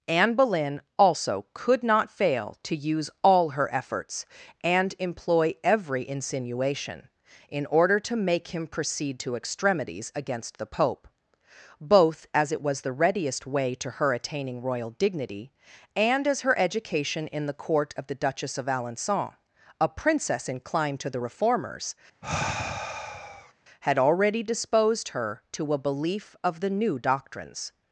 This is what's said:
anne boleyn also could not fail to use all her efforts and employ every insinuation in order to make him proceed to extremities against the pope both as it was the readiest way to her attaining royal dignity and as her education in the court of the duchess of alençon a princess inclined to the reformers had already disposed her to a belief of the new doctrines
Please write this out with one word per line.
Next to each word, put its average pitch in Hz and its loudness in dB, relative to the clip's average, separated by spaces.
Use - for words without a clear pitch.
anne 180 2
boleyn 170 0
also 143 4
could 247 2
not 220 2
fail 127 0
to - -4
use 156 -4
all 180 6
her 135 -2
efforts - -6
and 185 2
employ 170 2
every 165 0
insinuation 131 -4
in 143 -4
order 180 8
to 240 -4
make 175 2
him 165 -4
proceed 143 -4
to 123 -4
extremities 120 -2
against 120 -6
the 110 -6
pope - 0
both 160 4
as 147 2
it 160 -4
was 139 -2
the 131 -4
readiest 165 0
way 135 0
to 131 -8
her 139 2
attaining 127 -6
royal 123 -4
dignity 127 -4
and 254 0
as 277 0
her 254 2
education 170 -2
in 151 -4
the 143 -4
court 147 0
of 139 -10
the 143 -8
duchess 135 -4
of 127 -6
alençon 127 -4
a 160 4
princess 208 0
inclined 143 -2
to 139 -4
the 127 -4
reformers 143 -2
had 139 2
already 196 4
disposed 220 0
her 110 -6
to 151 -2
a 143 2
belief 143 -4
of 170 -2
the 196 -2
new 196 0
doctrines 120 -4